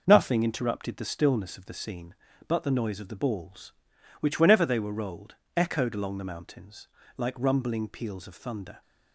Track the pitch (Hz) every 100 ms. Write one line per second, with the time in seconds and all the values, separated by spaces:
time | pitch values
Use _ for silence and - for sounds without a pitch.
0 | - 196 - 120 113 - 123 - - -
1 | 113 - 147 123 92 - 92 - - 90
2 | 85 - _ _ - 170 143 127 113 101
3 | 95 101 139 101 85 - - _ _ _
4 | - - 147 - 165 208 147 120 104 104
5 | 104 87 104 - _ - 170 156 123 104
6 | 98 98 95 85 87 - 92 - - _
7 | - - 120 127 135 135 120 113 107 -
8 | 113 95 - - 123 107 92 - _ _
9 | _